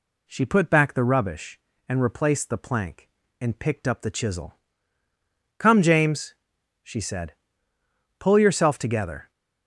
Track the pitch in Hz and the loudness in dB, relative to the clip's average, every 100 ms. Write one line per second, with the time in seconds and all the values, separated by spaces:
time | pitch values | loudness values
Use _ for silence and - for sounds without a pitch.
0 | _ _ _ - 135 196 170 156 143 - | _ _ _ -8 -2 0 2 2 2 0
1 | 123 131 95 78 - - _ _ - 131 | 2 2 0 -8 -16 -20 _ _ -6 -2
2 | 123 - 151 143 - 117 - 117 90 - | -2 0 -2 -2 -4 -8 -4 -4 -4 -10
3 | _ _ _ _ 120 110 156 147 131 113 | _ _ _ _ -8 -4 -6 -4 -4 -4
4 | 110 - 113 87 76 _ _ _ _ _ | -6 -6 -6 -6 -10 _ _ _ _ _
5 | _ _ _ _ _ _ 214 226 170 160 | _ _ _ _ _ _ 4 4 4 4
6 | 156 151 - _ _ _ _ _ - 117 | 2 -2 -10 _ _ _ _ _ -10 -8
7 | - 95 82 _ _ _ _ _ _ _ | -6 -8 -10 _ _ _ _ _ _ _
8 | _ _ 190 208 208 - 160 - 117 110 | _ _ 2 4 4 4 0 0 -4 -4
9 | 90 71 - _ _ _ | -4 -10 -16 _ _ _